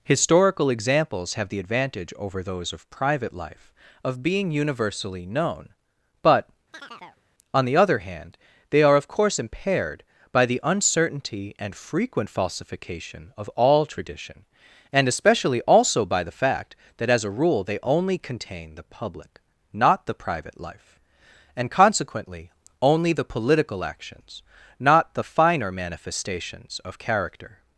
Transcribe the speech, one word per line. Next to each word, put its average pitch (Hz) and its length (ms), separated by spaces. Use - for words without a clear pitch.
Historical 165 640
examples 117 680
have 101 140
the 101 100
advantage 107 580
over 95 240
those 90 320
of - 160
private 135 440
life - 380
of 127 200
being 185 280
universally 110 760
known; 113 420
but, 135 260
on 131 100
the 123 100
other 175 240
hand, 87 380
they 147 140
are 143 120
of 143 120
course 208 320
impaired 113 640
by 127 140
the 123 180
uncertainty 143 960
and 101 160
frequent 151 540
falsification 87 1040
of 104 160
all 143 360
tradition, - 580
and 135 160
especially 160 540
also 185 420
by 90 180
the 98 140
fact - 380
that 117 100
as 117 160
a 101 60
rule 127 320
they 104 200
only 180 360
contain 85 560
the 82 80
public, - 580
not 135 320
the 113 100
private - 460
life, - 380
and 123 140
consequently 110 800
only 160 280
the 147 140
political 120 580
actions, - 600
not 151 360
the 113 80
finer 160 480
manifestations 90 1120
of - 180
character. - 640